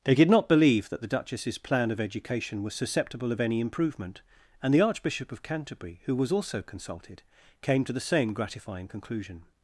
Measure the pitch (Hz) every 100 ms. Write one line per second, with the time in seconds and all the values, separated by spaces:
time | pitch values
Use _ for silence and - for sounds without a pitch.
0 | - 131 160 220 - 156 156 110 - -
1 | 110 131 - 120 123 - - 131 117 110
2 | 104 104 - 123 - 107 104 - 127 165
3 | - 123 123 117 117 113 117 - 165 131
4 | 92 - _ _ _ _ 131 143 220 202
5 | 160 - 131 117 - 156 143 120 87 85
6 | - 127 131 196 - 107 - 98 - 87
7 | - 92 _ _ _ _ - 135 131 127
8 | - 165 113 104 104 110 - 92 92 107
9 | - 113 95 85 - _